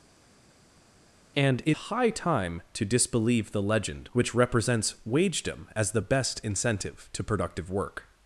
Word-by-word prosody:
And 135 Hz, -4 st, +4 dB
it 155 Hz, -1 st, +4 dB
high 235 Hz, +9 st, +1 dB
time 95 Hz, -, -1 dB
to 115 Hz, -, -2 dB
disbelieve 120 Hz, -1 st, +2 dB
the 105 Hz, -, -1 dB
legend 100 Hz, -10 st, -1 dB
which 120 Hz, -2 st, +1 dB
represents 120 Hz, -2 st, +3 dB
wagedom 155 Hz, -, 0 dB
as 110 Hz, -3 st, +1 dB
the 110 Hz, -, +2 dB
best 125 Hz, +5 st, 0 dB
incentive 105 Hz, 0 st, -2 dB
to -, -, -4 dB
productive -, -, -4 dB
work. -, -, -5 dB
120 Hz, 130 wpm, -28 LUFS, 105-135 Hz, -, And